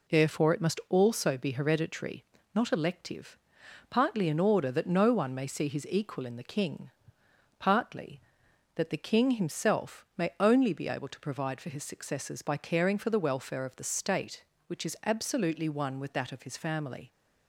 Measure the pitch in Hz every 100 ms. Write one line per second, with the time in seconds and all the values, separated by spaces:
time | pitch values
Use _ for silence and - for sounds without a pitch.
0 | _ 160 156 - 156 - 165 - - 185
1 | 202 226 170 135 139 127 147 156 165 -
2 | - - _ _ _ 208 240 208 156 -
3 | - - - - _ _ - - _ 240
4 | 302 220 175 151 202 202 131 131 180 180
5 | 220 233 135 131 139 - 147 143 - 190
6 | 214 - 127 120 - - 180 - 131 _
7 | - _ _ _ _ _ - 208 - -
8 | - 139 _ _ _ _ _ - 160 156
9 | - 220 262 233 160 - 220 165 - -
10 | _ - 170 _ 208 254 247 160 - 117
11 | 131 - 151 135 135 131 170 143 - -
12 | - 139 - 143 - 143 - 170 185 202
13 | 233 214 156 131 - 135 131 - - -
14 | - 180 107 - _ _ _ 175 165 -
15 | - 220 - 285 170 156 160 147 139 131
16 | 139 147 123 139 135 - 165 156 143 -
17 | 131 _ _ _